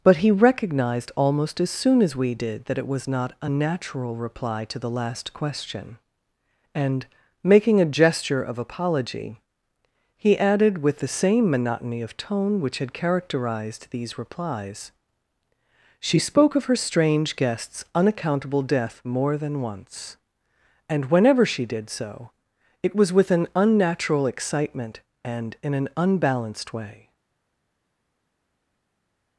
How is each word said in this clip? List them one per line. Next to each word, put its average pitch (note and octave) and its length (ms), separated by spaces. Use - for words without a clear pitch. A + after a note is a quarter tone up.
But F#3 140
he G#3 140
recognized E3+ 840
almost C#3+ 440
as F3 100
soon C4 320
as D#3 140
we B2+ 180
did A#2 320
that C3+ 140
it C3+ 80
was C3+ 200
not C3 340
a D3+ 80
natural C#3+ 680
reply A2+ 500
to - 140
the A#2+ 120
last A#2+ 420
question, A#2 680
and, C3+ 320
making G3+ 380
a D#3+ 100
gesture C#3+ 520
of A#2 160
apology, A#2 800
he - 240
added, G3+ 400
with C#3+ 200
the C#3 80
same G3+ 440
monotony A#2+ 500
of A2+ 160
tone G3+ 440
which C3 180
had B2 140
characterized B2 960
these A#2+ 260
replies: A2+ 760
"She - 200
spoke D4 360
of C#4 100
her B3+ 120
strange D#3 580
guest's - 480
unaccountable C#3+ 680
death B2+ 400
more C3 340
than D3 240
once, - 540
and C#3+ 180
whenever A3 380
she - 200
did A2 240
so, A2 420
it F3+ 120
was G3+ 160
with F#3+ 220
an E3+ 200
unnatural F3 760
excitement B2+ 720
and A#2 360
in C#3+ 140
an C3+ 220
unbalanced D3 760
way. G#2+ 380